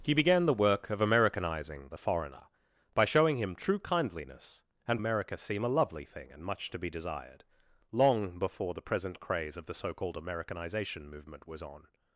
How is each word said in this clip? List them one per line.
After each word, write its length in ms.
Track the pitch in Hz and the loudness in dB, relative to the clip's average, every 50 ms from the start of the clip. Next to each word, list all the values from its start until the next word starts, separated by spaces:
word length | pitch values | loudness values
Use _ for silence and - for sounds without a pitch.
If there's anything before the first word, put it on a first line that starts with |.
| - | 2
He 120 | - 147 | 4 2
began 320 | 151 147 175 180 180 175 | 4 6 6 6 6 6
the 120 | 160 135 104 | 4 4 6
work 300 | 104 104 101 - - - | 6 6 6 4 2 -4
of 100 | 107 98 | 2 2
Americanizing 880 | 107 104 113 117 113 104 - 101 90 82 80 78 73 71 76 69 69 67 | 4 6 8 6 6 6 4 0 -2 -2 -2 -4 -6 -8 -10 -12 -12 -12
the 80 | 82 | -14
"foreigner" 480 | - - 110 92 85 78 71 67 - - _ _ _ _ _ _ _ _ _ _ | -4 -2 0 0 0 0 -4 -10 -16 -20 _ _ _ _ _ _ _ _ _ _
by 100 | 110 110 | 2 2
showing 320 | - - 156 160 160 151 | 6 6 6 6 6 2
him 180 | 120 110 92 87 | 0 -2 -4 -4
true 240 | - - - 196 202 | -4 0 0 0 0
kindliness 840 | - - 185 170 156 104 82 82 71 65 65 - - - - - _ _ _ _ _ - | 0 -2 0 0 0 -2 -4 -8 -10 -12 -14 -16 -16 -18 -18 -20 _ _ _ _ _ -2
and 100 | 117 | -2
America 400 | 113 107 113 113 104 95 - 98 | 0 0 -2 -2 -2 -2 -4 -8
seem 260 | - - - 104 101 | -8 -6 -6 -4 -2
a 120 | 113 120 131 | -2 0 2
lovely 320 | 160 143 - 82 78 71 | 0 0 0 -2 -12 -12
thing 260 | - - - 67 64 | -12 -14 -16 -16 -14
and 100 | 65 73 | -16 -10
much 280 | 82 95 98 - - - | -8 -8 -6 -6 -8 -10
to 80 | - 87 | -8 -6
be 100 | 87 87 | -6 -6
desired, 560 | 78 85 80 87 78 71 62 64 65 69 - _ _ _ _ _ _ _ _ _ | -6 -6 -6 -6 -6 -6 -8 -12 -18 -20 -20 _ _ _ _ _ _ _ _ _
long 460 | - 113 135 139 123 110 104 92 87 87 | 2 4 4 4 4 2 -2 -4 -2 -4
before 340 | 95 92 - - 101 90 | -4 -4 -2 -4 -4 -4
the 160 | 85 - _ - | -4 -8 _ -2
present 320 | 113 98 90 95 87 - | -2 -2 -2 -4 -8 -10
craze 380 | - - 95 85 80 78 - 90 | -6 -4 -4 -4 -4 -6 -8 -10
of 80 | 80 | -10
the 80 | - 85 | -6 -6
so 180 | - - 92 | -4 -4 -4
called 240 | 82 - 98 87 80 | -4 -4 -6 -6 -6
Americanization 920 | 80 80 90 87 85 80 - 92 87 85 87 92 110 101 - - 82 73 73 | -6 -8 -6 -6 -6 -8 -8 -8 -8 -8 -4 -4 -4 -4 -4 -8 -12 -12 -12
movement 360 | 73 76 71 76 76 71 - | -14 -14 -14 -14 -16 -16 -14
was 160 | 78 80 76 | -12 -12 -10
on. 260 | 78 73 73 76 76 _ _ _ _ _ _ | -10 -12 -14 -16 -20 _ _ _ _ _ _